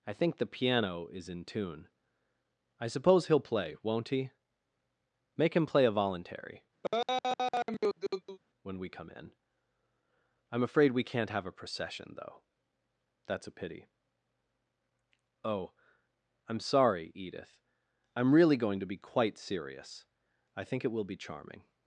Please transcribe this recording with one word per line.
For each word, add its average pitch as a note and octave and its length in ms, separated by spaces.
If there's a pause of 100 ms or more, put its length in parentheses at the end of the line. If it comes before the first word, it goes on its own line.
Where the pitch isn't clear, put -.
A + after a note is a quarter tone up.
I G#2 80
think E3 240
the A2+ 100
piano G#2+ 640
is F2+ 160
in F2 160
tune. E2+ 420 (920)
I A#2 80
suppose E3 400
he'll D#3 120
play, F2+ 440
won't A2+ 260
he? C3 220 (1040)
Make D#3+ 180
him D#3+ 120
play C#3 180
a A2+ 60
voluntary, G2 720 (2000)
when F#2+ 160
we F2+ 120
come E2 200
in. - 220 (1200)
I'm A#2+ 100
afraid C#3+ 300
we A#2+ 120
can't A2 260
have G2+ 160
a F2+ 60
procession - 680
though. - 240 (840)
That's F#2+ 200
a - 60
pity. E2 340 (1600)
Oh, G2+ 280 (760)
I'm A2+ 120
sorry, G2+ 540
Edith. - 460 (560)
I'm B2+ 180
really D#3+ 220
going G#2 240
to G2 60
be F#2+ 100
quite - 420
serious. C#2 680 (500)
I G2+ 80
think B2+ 200
it A#2+ 80
will A2 120
be F#2 120
charming." - 520 (180)